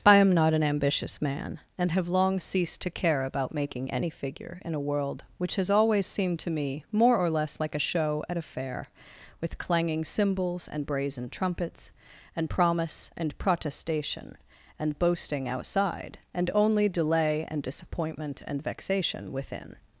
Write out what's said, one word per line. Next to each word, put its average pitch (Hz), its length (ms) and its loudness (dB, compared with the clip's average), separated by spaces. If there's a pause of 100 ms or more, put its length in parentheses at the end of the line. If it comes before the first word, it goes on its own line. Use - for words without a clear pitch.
I 202 120 10
am 196 160 8
not 160 240 6
an 156 80 4
ambitious 147 580 0
man, 139 380 -4 (180)
and 180 140 2
have 175 160 0
long 185 320 2
ceased - 420 -2
to - 80 -2
care 156 340 0
about 135 300 -2
making 139 380 -2
any 165 180 0
figure - 560 -8
in 165 80 -4
a 151 60 -2
world 143 440 -2 (140)
which 180 200 -2
has 180 120 0
always 208 380 4
seemed 180 320 0
to - 100 -6
me 147 420 -2
more 233 260 6
or 180 120 2
less 156 300 -2
like 156 160 -2
a 151 100 -2
show 151 420 0
at 175 80 -4
a 170 60 -2
fair, - 480 -8 (520)
with - 180 -4
clanging 165 440 0
cymbals 185 680 0
and 147 160 -4
brazen 139 420 -4
trumpets, - 640 -4 (440)
and 165 140 -2
promise 170 680 0
and 160 220 -4
protestation, - 1000 -4 (420)
and 156 180 -2
boasting 165 500 0
outside, 127 720 -4 (160)
and 180 220 0
only 208 340 4
delay 156 600 2
and 151 120 -4
disappointment 156 840 -6
and 139 160 -4
vexation 104 680 -2
within. 98 440 -8 (240)